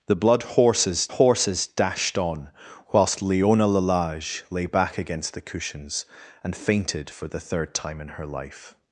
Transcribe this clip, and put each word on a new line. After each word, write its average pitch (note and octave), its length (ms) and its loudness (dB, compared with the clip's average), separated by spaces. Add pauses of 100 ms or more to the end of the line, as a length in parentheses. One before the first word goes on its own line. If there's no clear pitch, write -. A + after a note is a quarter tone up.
The G#2 80 4
blood A2+ 280 2
horses A2+ 640 2
horses A#2 600 2
dashed - 520 -2
on, D#2+ 320 -4 (420)
whilst G2 300 4
Leona G2 440 4
Lalage F2+ 840 0
lay F2+ 160 -4
back F2+ 340 0
against E2 360 -6
the F2+ 60 -10
cushions - 680 -10 (360)
and F2+ 140 -4
fainted F#2 540 -2
for - 180 -12
the E2 120 -8
third D#2+ 340 -4
time D#2 260 -8
in D2+ 80 -12
her D#2 180 -10
life. C#2+ 480 -12 (180)